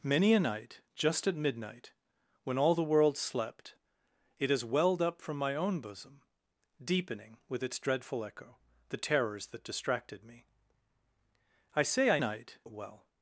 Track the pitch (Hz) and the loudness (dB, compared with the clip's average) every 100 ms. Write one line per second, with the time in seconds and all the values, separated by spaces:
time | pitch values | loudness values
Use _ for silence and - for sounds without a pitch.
0 | 139 143 202 220 143 107 117 - _ - | 2 4 6 6 4 -2 -10 -20 _ -2
1 | 151 165 202 160 147 117 107 120 - _ | 0 2 -2 0 -2 -2 -10 -12 -20 _
2 | _ _ _ _ - 127 151 170 156 156 | _ _ _ _ -4 2 4 4 4 6
3 | 151 139 - 123 113 - - _ _ _ | 6 4 -4 -4 -4 -8 -20 _ _ _
4 | _ _ _ _ 131 139 117 135 180 180 | _ _ _ _ 0 0 2 2 2 2
5 | 170 170 - 147 139 143 190 180 113 98 | 0 -2 -8 -4 -2 -2 -2 -4 -6 -14
6 | 131 143 _ _ _ _ _ _ 131 185 | -18 -20 _ _ _ _ _ _ -2 -2
7 | 180 104 110 113 _ 123 127 - - 131 | 0 -8 -10 -20 _ -4 -4 -4 -2 -2
8 | - 127 107 - - - _ _ _ - | -2 -6 -6 -12 -20 -20 _ _ _ -8
9 | - 151 113 104 - - - - - 123 | 0 2 2 -4 -10 -12 -10 -6 -2 -2
10 | - 101 95 117 _ _ _ _ _ _ | -2 -16 -16 -20 _ _ _ _ _ _
11 | _ _ _ _ _ _ _ - 143 254 | _ _ _ _ _ _ _ -2 0 2
12 | 262 156 117 107 117 - - 104 101 104 | 2 2 0 -4 -12 -20 -14 -12 -12 -16
13 | _ _ | _ _